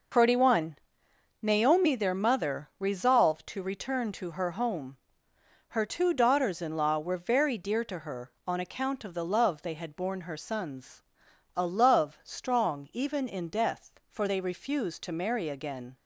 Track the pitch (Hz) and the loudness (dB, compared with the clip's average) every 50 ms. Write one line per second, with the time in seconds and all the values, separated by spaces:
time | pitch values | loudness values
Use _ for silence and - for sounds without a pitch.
0 | _ _ - 240 233 233 247 247 254 262 233 170 156 160 151 _ _ _ _ _ | _ _ 4 4 6 6 6 4 4 4 4 4 0 -2 -10 _ _ _ _ _
1 | _ _ _ _ _ _ _ _ - 214 214 208 220 254 330 370 370 330 262 214 | _ _ _ _ _ _ _ _ -2 0 2 4 4 4 4 4 4 2 2 2
2 | 214 185 185 190 202 226 262 240 185 147 135 135 147 _ _ _ 196 196 202 180 | 0 -2 0 0 2 0 2 0 0 -4 -4 -6 -10 _ _ _ -4 -4 -2 0
3 | 233 247 262 247 190 160 156 - - - - 196 180 190 202 _ - - 269 254 | 2 4 6 6 6 4 2 0 -8 -12 -10 -6 -6 -6 -6 _ -6 -4 -2 -2
4 | 233 214 190 - 190 170 156 175 185 175 165 190 247 240 202 160 135 131 135 _ | -2 -4 -6 -6 -8 -8 -4 -2 -4 -4 -2 -2 -2 -2 -2 -4 -8 -10 -14 _
5 | _ _ _ _ _ _ _ _ _ _ _ _ _ _ - 226 214 - - - | _ _ _ _ _ _ _ _ _ _ _ _ _ _ -4 -4 -4 -4 -2 0
6 | 359 359 320 254 233 240 269 285 277 208 170 - 175 156 160 160 151 151 156 156 | 0 0 4 4 4 4 4 2 2 0 -2 -4 -6 -4 -2 0 2 2 2 0
7 | 156 175 185 175 175 - 233 269 302 294 254 196 165 202 208 226 233 - 196 165 | 0 -2 -4 -4 0 0 2 2 2 0 -2 -4 -2 -2 -2 -2 -2 -4 -8 -8
8 | 147 156 135 123 123 - _ _ _ - 180 180 180 - - - 262 269 277 262 | -6 -8 -8 -8 -10 -12 _ _ _ -4 -4 -4 -4 -6 -4 -4 -2 -2 -4 -4
9 | - 190 165 175 170 170 196 226 240 202 156 147 - 175 160 151 170 156 147 - | -8 -8 -6 -4 -2 0 2 2 2 2 0 -2 -6 -8 -6 -6 -8 -10 -6 -4
10 | 185 190 190 185 165 175 165 - - - 220 220 190 151 135 131 - - - - | -4 -4 -4 -4 -6 -8 -10 -10 -6 -6 -6 -4 -4 -6 -8 -10 -14 -18 -20 -20
11 | _ _ _ _ _ _ _ _ _ _ _ 180 180 175 180 208 240 262 254 180 | _ _ _ _ _ _ _ _ _ _ _ -2 -2 0 4 6 6 8 8 6
12 | 156 143 - _ _ - - - - 262 247 240 220 175 147 143 143 - - 233 | 4 2 -4 _ _ -14 -14 -8 -2 0 2 2 2 2 0 -4 -8 -8 -4 -4
13 | 269 277 302 285 269 220 - 185 175 160 165 214 233 180 123 - - - _ - | -4 -2 -2 -2 -4 -2 -4 -4 -6 -4 -2 0 0 0 -2 -6 -14 -20 _ -20
14 | _ _ _ - 208 196 196 190 185 185 180 - - - 285 294 240 175 - - | _ _ _ -4 -2 0 0 -2 -2 -4 -6 -6 -6 -4 -2 -2 -2 -4 -6 -8
15 | - - 165 165 180 214 247 233 175 151 143 135 151 147 139 127 123 123 131 _ | -8 -6 -4 -4 -2 -2 -2 -2 -4 -4 -6 -6 -6 -8 -8 -8 -10 -14 -16 _
16 | _ | _